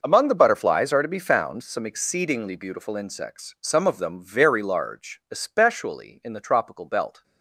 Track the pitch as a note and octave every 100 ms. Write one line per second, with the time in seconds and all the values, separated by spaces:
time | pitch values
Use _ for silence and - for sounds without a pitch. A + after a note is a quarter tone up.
0 | C#3+ G#3 C#4+ G3 A#2+ G#2+ F#2 E2 C3+ C#3+
1 | D#3 F#3 - B2 C#2+ F#2 - - A2 -
2 | - F3+ E3+ B2 G2+ F2+ F#2+ F#2 - G#2
3 | G2+ - A1+ - - _ - D#3 F#3+ G#2+
4 | E2+ F2+ F2+ G#2+ D#3 A2+ G2+ F2 B1 A1+
5 | - - _ - - - A3+ - G#2 C#2
6 | G#1 - A#2+ G#2+ - A#2+ - - F2+ G#2
7 | D2+ _ _ _